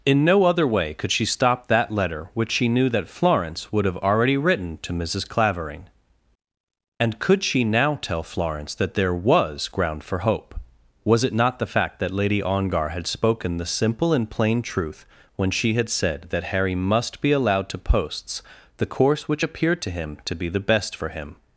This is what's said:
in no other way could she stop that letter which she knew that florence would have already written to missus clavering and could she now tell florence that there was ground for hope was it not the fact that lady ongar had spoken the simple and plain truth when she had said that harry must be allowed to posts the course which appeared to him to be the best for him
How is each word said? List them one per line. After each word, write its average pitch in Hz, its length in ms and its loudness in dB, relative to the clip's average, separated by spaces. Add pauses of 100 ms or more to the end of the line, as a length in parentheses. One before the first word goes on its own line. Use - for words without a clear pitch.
in 139 220 4
no 185 200 6
other 170 220 4
way 87 280 0
could - 160 -4
she - 140 0
stop 123 420 2
that 117 240 4
letter 85 420 -2
which 113 180 -2
she - 160 2
knew 123 220 4
that 107 180 0
florence 98 640 -2
would 104 140 2
have 90 120 0
already 110 380 2
written 135 460 -2
to - 120 -6
missus 85 320 -4
clavering 87 640 -2 (1080)
and 113 200 0
could 196 240 2
she 127 200 0
now 120 380 0
tell 82 220 -4
florence 78 500 -4
that - 220 -2
there 95 180 2
was 90 540 0
ground 80 360 -4
for 92 160 -4
hope 98 360 -2 (500)
was 110 180 4
it 120 100 0
not 120 260 0
the 107 80 -2
fact - 320 -2
that 92 140 -2
lady 101 280 0
ongar 90 480 0
had 87 160 -6
spoken 110 520 0
the 85 80 -4
simple 113 460 0
and 120 180 0
plain 113 340 0
truth 80 420 -6 (300)
when 95 160 0
she 110 240 0
had 117 140 0
said 78 420 -2
that 85 140 -2
harry 95 300 -2
must 101 460 0
be 143 100 2
allowed 104 380 2
to - 80 -8
posts - 640 -2 (360)
the 110 100 -2
course 143 400 0
which 151 160 -2
appeared 165 400 -2
to 95 100 -6
him 78 320 -6
to - 120 -4
be 85 120 -4
the 92 140 0
best 107 340 0
for 80 160 -6
him 73 280 -10 (180)